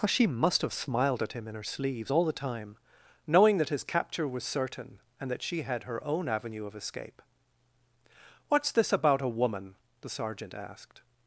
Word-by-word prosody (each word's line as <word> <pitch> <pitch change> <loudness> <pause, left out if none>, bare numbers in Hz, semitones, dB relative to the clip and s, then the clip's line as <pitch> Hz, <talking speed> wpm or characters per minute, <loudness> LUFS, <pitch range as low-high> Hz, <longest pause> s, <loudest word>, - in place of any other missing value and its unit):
How 210 - +3
she 240 +4 +5
must 160 - +3
have - - -1
smiled 130 -1 0
at 110 - -2
him 115 -3 -8
in 110 - -9
her 110 - -8
sleeves 135 0 -4
all 160 +6 +4
the 160 - 0
time, 115 -7 -7 0.5
knowing 195 +6 +8
that 155 -3 +1
his 145 -3 -1
capture 170 -2 -1
was 125 -2 -5
certain, 130 0 -4 0.2
and 135 - -5
that 125 - -4
she 170 -3 -2
had 125 -4 -3
her 115 -2 -6
own 155 +3 -1
avenue 110 -1 -3
of 105 +1 -11
escape. 105 - -9 1.3
"What's 295 0 +4
this 225 -2 +3
about 150 -8 +5
a 135 - -1
woman?" 110 -6 -1 0.3
the - - -10
sergeant 110 -2 -6
asked. - - -13
130 Hz, 190 wpm, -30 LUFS, 115-160 Hz, 1.3 s, knowing